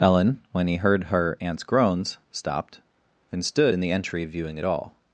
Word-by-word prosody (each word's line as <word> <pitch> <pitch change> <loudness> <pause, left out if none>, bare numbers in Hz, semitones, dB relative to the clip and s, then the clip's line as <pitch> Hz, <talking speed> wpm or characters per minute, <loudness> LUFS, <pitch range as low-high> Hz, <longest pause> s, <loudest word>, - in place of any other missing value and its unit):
Ellen, 95 +8 +5
when 90 -1 0
he 85 0 +1
heard 100 0 +3
her 85 -5 +1
aunt's 85 -2 -5
groans, 90 +1 +2
stopped, - - -5 0.5
and 90 0 -4
stood 150 -8 +4
in 90 - -1
the 90 -1 -1
entry 90 -2 -2
viewing 80 -1 -7
it 75 - -6
all. - - -3
90 Hz, 185 wpm, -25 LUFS, 85-95 Hz, 0.5 s, Ellen